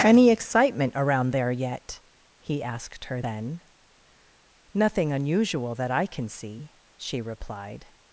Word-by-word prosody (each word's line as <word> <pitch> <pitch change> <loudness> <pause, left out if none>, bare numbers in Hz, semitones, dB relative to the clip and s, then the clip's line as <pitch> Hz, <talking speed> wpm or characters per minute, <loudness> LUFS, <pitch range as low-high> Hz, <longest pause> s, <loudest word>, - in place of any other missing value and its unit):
"Any 235 +3 +10
excitement 225 - +3
around 135 -2 +2
there 125 -2 0
yet?" 125 0 -6 0.4
he 145 -1 -5
asked 125 +1 -9
her 125 -1 -4
then. 120 +6 -6 1.1
"Nothing 205 -7 +2
unusual 140 - -1
that 125 -1 -3
I 175 +9 +1
can 130 - -7
see," 110 +7 -12 0.3
she 130 -4 -5
replied. 105 -2 -11
135 Hz, 125 wpm, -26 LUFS, 120-175 Hz, 1.1 s, Any